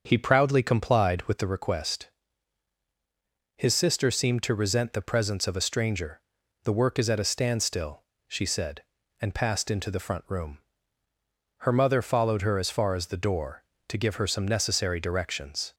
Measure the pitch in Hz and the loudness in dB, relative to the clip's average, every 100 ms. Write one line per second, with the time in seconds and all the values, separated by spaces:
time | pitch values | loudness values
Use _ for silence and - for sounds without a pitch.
0 | - 120 - 135 139 139 120 117 - 120 | 4 2 6 6 6 2 4 0 4 4
1 | 95 87 - 104 95 95 - 85 - - | 4 0 -2 -2 -2 -2 -2 -2 -4 -8
2 | - _ _ _ _ _ _ _ _ _ | -12 _ _ _ _ _ _ _ _ _
3 | _ _ _ _ _ - 127 - 175 - | _ _ _ _ _ -2 0 2 0 2
4 | 131 - 127 120 - 107 104 117 120 - | 0 2 0 0 0 0 2 2 0 -4
5 | - 120 104 98 - 92 - 123 113 95 | 0 0 0 -2 -2 -2 -2 0 0 -2
6 | 78 - _ _ _ _ - 104 127 - | -6 -10 _ _ _ _ -2 2 2 2
7 | 113 107 98 - 123 117 - 92 76 73 | 0 0 0 0 0 0 -2 -2 -6 -8
8 | _ _ _ - 98 - 80 73 _ _ | _ _ _ -4 -2 -2 -4 -8 _ _
9 | _ _ 104 - 117 101 - 104 104 95 | _ _ -6 0 0 0 -2 -2 -2 -6
10 | - 90 - 95 80 71 _ _ _ _ | -4 -6 -4 -6 -6 -12 _ _ _ _
11 | _ _ _ _ _ _ - 123 135 131 | _ _ _ _ _ _ 2 4 4 2
12 | - 123 113 107 104 98 90 - 104 92 | 2 2 2 2 0 0 0 0 0 0
13 | 90 92 104 90 69 - _ _ - 104 | -4 -2 -2 -2 -4 -10 _ _ -10 -2
14 | 110 - 101 - 98 107 - - 95 87 | -2 0 -2 -2 0 0 0 0 0 -2
15 | 87 90 87 - 71 73 - | -2 -2 -2 -8 -8 -8 -8